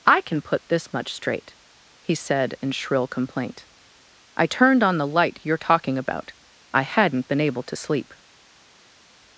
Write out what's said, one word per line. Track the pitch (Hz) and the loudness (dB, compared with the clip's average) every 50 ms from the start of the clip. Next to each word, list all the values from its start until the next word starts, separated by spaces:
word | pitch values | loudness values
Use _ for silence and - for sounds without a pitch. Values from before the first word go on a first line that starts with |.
| _ | _
"I | - 277 381 | 4 4 4
can | - - 165 151 | 2 -2 -4 -4
put | - - 160 - _ | -2 -2 -4 -4 _
this | - 170 165 - - | -2 -2 -2 -2 -4
much | - 127 - - - | -6 -6 -6 -6 -10
straight," | - - 135 110 - _ - - _ _ _ _ _ _ _ _ _ | -6 -4 -4 -4 -4 _ -16 -20 _ _ _ _ _ _ _ _ _
he | _ - 165 | _ -4 -2
said | - - - 143 135 131 113 - - | -2 -2 -2 0 0 0 -2 -4 -6
in | - 135 | -6 -6
shrill | 131 - - - 143 131 123 | -4 -6 -4 -2 0 0 0
complaint: | - - 131 127 131 - 135 123 - - - - - _ _ _ _ _ _ _ _ _ _ _ _ _ | -2 -4 -6 -6 -4 -4 -6 -6 -6 -10 -16 -20 -20 _ _ _ _ _ _ _ _ _ _ _ _ _
"I | - 165 | -2 -2
turned | 170 - - 254 262 269 254 226 | 0 4 4 4 6 6 4 4
on | 190 180 | 4 2
the | 160 143 | 2 0
light | 143 147 170 170 117 - - - | 2 2 2 2 2 -2 -6 -4
you're | 151 160 | -4 -4
talking | 160 - - 165 160 - 135 131 | -2 2 2 2 2 2 -2 -4
about. | 131 127 - - 78 - - - _ _ - _ _ _ _ - | -2 -2 -4 -6 -6 -8 -12 -20 _ _ -20 _ _ _ _ 0
I | 135 135 | 0 0
hadn't | - - 220 208 165 127 127 127 | 2 2 2 2 4 2 -2 -2
been | - 143 143 | -2 -2 0
able | 151 147 127 123 - | 0 0 -2 -4 -8
to | - - | -8 -10
sleep." | - - - 156 131 - _ - - _ _ _ _ _ _ _ _ _ _ _ _ _ _ _ _ _ _ _ _ _ _ _ | -10 -4 -2 -4 -4 -4 _ -20 -20 _ _ _ _ _ _ _ _ _ _ _ _ _ _ _ _ _ _ _ _ _ _ _